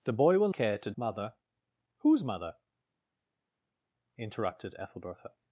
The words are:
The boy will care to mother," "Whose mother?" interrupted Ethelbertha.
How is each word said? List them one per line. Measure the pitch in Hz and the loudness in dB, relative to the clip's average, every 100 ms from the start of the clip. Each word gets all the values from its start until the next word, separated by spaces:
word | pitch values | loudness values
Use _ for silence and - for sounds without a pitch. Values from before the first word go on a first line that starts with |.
The | - | -2
boy | 113 151 190 | 4 6 6
will | 208 | 2
care | 180 113 104 | 2 0 0
to | - 107 | -4 -4
mother," | 117 101 104 _ _ _ _ _ _ _ | -4 -4 -8 _ _ _ _ _ _ _
"Whose | 294 311 | 4 4
mother?" | 135 95 85 - _ _ _ _ _ _ _ _ _ _ _ _ _ _ _ - | 2 -6 -8 -10 _ _ _ _ _ _ _ _ _ _ _ _ _ _ _ -12
interrupted | 110 - 98 - 98 - | -8 -2 -2 -2 -12 -10
Ethelbertha. | 95 - 90 90 - _ _ | -12 -10 -12 -12 -16 _ _